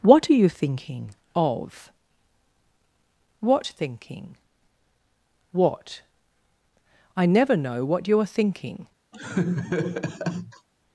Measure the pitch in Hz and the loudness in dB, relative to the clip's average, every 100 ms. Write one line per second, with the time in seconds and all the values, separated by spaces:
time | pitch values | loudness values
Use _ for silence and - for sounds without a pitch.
0 | 196 208 - 277 180 - 147 131 - 127 | 8 8 8 4 4 2 -4 -4 -10 -14
1 | 113 - _ 175 156 113 - - - _ | -14 -16 _ -2 -2 -2 -8 -18 -20 _
2 | _ _ _ _ _ _ _ _ _ _ | _ _ _ _ _ _ _ _ _ _
3 | _ _ _ _ 220 269 - - 147 117 | _ _ _ _ 0 0 0 -8 -10 -10
4 | - 127 - - _ _ _ _ _ _ | -14 -16 -16 -20 _ _ _ _ _ _
5 | _ _ _ _ _ 175 175 - - - | _ _ _ _ _ 0 0 0 -16 -20
6 | _ _ _ _ _ _ _ _ _ _ | _ _ _ _ _ _ _ _ _ _
7 | _ - 175 196 269 202 131 120 135 175 | _ 0 2 4 2 0 -2 -6 -2 -4
8 | 185 214 208 - 208 175 123 - - _ | 0 0 0 -2 -2 -4 -12 -14 -20 _
9 | _ - - 190 175 175 180 185 180 - | _ -20 -8 -4 -2 -4 -4 -6 -6 -8
10 | - - - 175 175 - _ _ _ | -10 -8 -8 -8 -14 -20 _ _ _